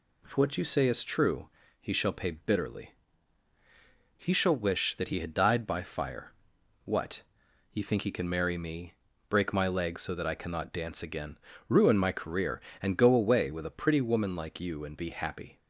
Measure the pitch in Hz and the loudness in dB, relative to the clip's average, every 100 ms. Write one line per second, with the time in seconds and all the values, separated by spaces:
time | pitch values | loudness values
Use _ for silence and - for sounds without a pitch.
0 | _ _ - - 139 - 170 - 131 117 | _ _ -6 0 0 0 0 2 2 2
1 | - - 120 71 - _ _ _ - 92 | -2 2 2 2 -8 _ _ _ -4 -2
2 | 104 - 92 78 - 101 64 60 - _ | -2 -2 -6 -4 0 0 0 -8 -16 _
3 | _ _ _ _ _ _ _ _ _ _ | _ _ _ _ _ _ _ _ _ _
4 | _ _ - 180 190 139 101 90 - - | _ _ -2 2 2 2 2 2 -2 -2
5 | 92 90 82 78 98 120 110 85 87 - | -4 -4 -2 2 4 4 0 -6 -4 -6
6 | 69 62 - _ _ _ _ _ - 104 | -6 -8 -14 _ _ _ _ _ -2 -2
7 | - - _ _ _ _ _ 107 98 104 | -2 -10 _ _ _ _ _ -8 -2 0
8 | 98 - 90 90 90 87 82 82 87 _ | 0 -4 -2 0 0 -2 -6 -8 -12 _
9 | _ _ _ 104 98 98 95 92 87 85 | _ _ _ 2 2 2 2 0 -2 -4
10 | - 87 80 80 87 85 80 87 82 - | -4 -2 -2 -4 -4 -4 -4 -6 -6 -6
11 | 82 80 73 - - - _ 139 196 107 | -8 -8 -8 -12 -20 -20 _ 6 6 6
12 | 95 - 80 90 82 58 - - 98 90 | 2 0 -4 -2 -2 -4 -12 -6 -2 6
13 | 120 127 104 120 71 78 78 - - 151 | 6 6 4 2 2 -4 -8 -2 0 2
14 | 117 113 101 90 80 - 87 76 73 76 | 2 0 0 -4 -6 -6 -6 -6 -8 -8
15 | 82 - 80 - - - | -8 -4 -6 -6 -16 -18